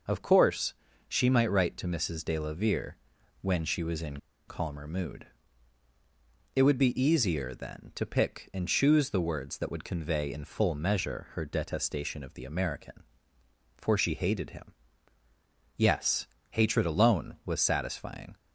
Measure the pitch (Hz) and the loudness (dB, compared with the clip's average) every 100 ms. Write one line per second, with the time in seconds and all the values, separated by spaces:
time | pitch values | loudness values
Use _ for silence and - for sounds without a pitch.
0 | - 104 - 190 113 - - - _ _ | -4 -6 6 8 8 4 -8 -10 _ _
1 | _ - 127 127 117 98 87 - 90 85 | _ 0 4 4 4 4 2 0 -4 -2
2 | - 82 - 80 76 80 107 80 52 - | -2 -4 -2 -2 -2 0 0 0 -2 -14
3 | _ _ _ _ 95 90 80 - 82 80 | _ _ _ _ 0 0 0 -2 -2 -2
4 | 78 71 _ _ _ - 80 71 73 90 | -4 -8 _ _ _ -4 -4 -4 -6 -4
5 | 85 55 - _ _ _ _ _ _ _ | -4 -8 -18 _ _ _ _ _ _ _
6 | _ _ _ _ _ - 135 131 131 127 | _ _ _ _ _ 2 4 4 2 2
7 | 135 160 113 76 64 - - 50 - - | 2 2 2 0 -4 -8 -10 -12 -14 -6
8 | - 131 110 - - 95 90 - 139 151 | -2 0 0 -2 -10 -6 -2 2 4 4
9 | 139 95 82 76 69 - - 82 - 87 | 2 0 0 -2 -6 -6 -6 -6 -4 -4
10 | 78 78 73 73 76 - 101 73 85 104 | 0 0 -2 -6 -10 0 0 2 0 0
11 | 87 60 - - 78 82 76 80 - 73 | -2 -8 -8 -6 -2 -2 -2 -4 -4 -4
12 | 73 73 67 - 64 82 90 71 - - | -6 -8 -10 -10 -6 -2 -2 -4 -12 -20
13 | - _ _ _ _ _ _ _ - 104 | -20 _ _ _ _ _ _ _ 0 0
14 | - - 90 104 78 - - _ _ _ | 0 0 -2 -2 -4 -10 -16 _ _ _
15 | _ _ _ _ _ _ _ - 110 80 | _ _ _ _ _ _ _ 2 4 4
16 | - - - _ _ - 110 - 85 80 | -2 -4 -8 _ _ 0 2 2 2 4
17 | 120 92 53 92 - 82 - 76 64 - | 4 4 -2 -10 -4 -2 0 0 -2 -8
18 | - 50 - - _ | -10 -12 -14 -18 _